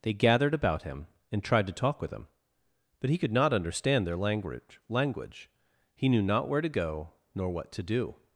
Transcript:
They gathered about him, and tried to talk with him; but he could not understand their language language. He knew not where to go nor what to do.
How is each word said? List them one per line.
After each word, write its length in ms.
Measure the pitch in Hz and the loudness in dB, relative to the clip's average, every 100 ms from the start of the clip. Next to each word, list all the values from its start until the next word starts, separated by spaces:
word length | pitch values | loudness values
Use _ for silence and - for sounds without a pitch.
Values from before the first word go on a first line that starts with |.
They 100 | 110 | -2
gathered 420 | 104 117 120 143 | 4 6 6 4
about 260 | 151 95 78 | 2 0 0
him, 260 | 78 69 80 _ _ | -4 -10 -12 _ _
and 120 | 104 | -4
tried 240 | - 113 95 | 2 2 2
to 60 | |
talk 280 | - 131 147 | -2 -2 -2
with 100 | 80 | -8
him; 160 | - - _ _ _ _ _ _ _ | -10 -14 _ _ _ _ _ _ _
but 120 | 127 | -2
he 80 | 170 | 0
could 120 | 139 | 2
not 220 | 117 147 | 2 2
understand 540 | 113 82 - 131 135 87 | 2 -2 -2 0 0 0
their 80 | |
language 640 | 87 101 104 92 60 _ - - | -2 0 -2 -4 -10 _ -20 -4
language. 640 | 117 139 117 - - - _ _ _ _ | -2 -2 -4 -10 -14 -20 _ _ _ _
He 140 | _ 131 | _ 2
knew 140 | 117 | 4
not 260 | 98 107 139 | 4 0 0
where 120 | 143 | -2
to 80 | 165 | -2
go 420 | 135 82 78 78 _ _ | -2 -2 -4 -10 _ _
nor 160 | 98 92 | -6 -4
what 200 | 87 - | -4 -6
to 100 | - | -10
do. 320 | 87 117 107 - _ | -4 -2 -2 -10 _